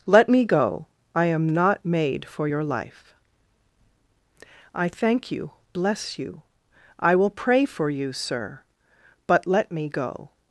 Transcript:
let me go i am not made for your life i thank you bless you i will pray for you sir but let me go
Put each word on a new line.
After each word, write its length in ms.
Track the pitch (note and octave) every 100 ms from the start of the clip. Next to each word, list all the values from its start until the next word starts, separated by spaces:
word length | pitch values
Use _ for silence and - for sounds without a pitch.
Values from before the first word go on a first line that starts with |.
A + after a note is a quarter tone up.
let 240 | - G3+ -
me 180 | B3+ A3+
go 400 | D#3 A2+ - D#3+ _ _
i 120 | E3 E3+
am 280 | D#3+ D#3+
not 300 | D#3 F#3 G#3
made 400 | F3 E3+ D3 - -
for 220 | -
your 180 | D3+ D3
life 520 | D3+ A#2+ A2+ - _ _ _ _ _ _ _ _ _ _ _ _ _ _ - - _
i 140 | - F3
thank 420 | - A3+ B3 -
you 220 | - D3+ _ _
bless 460 | F3 F#3+ G#3+ - -
you 240 | C3+ - _ _ _ _ _ -
i 160 | E3+
will 160 | F#3 G3+
pray 340 | - - B3+
for 240 | C#4 - D3+
you 240 | C#3+ C#3
sir 480 | B2+ - B2 G#2+ C#3 _ _ _ _ _ _ -
but 200 | F3 E3+
let 240 | F#3+ G#3+
me 180 | E3 D3+
go 420 | D3+ B2 - - _ _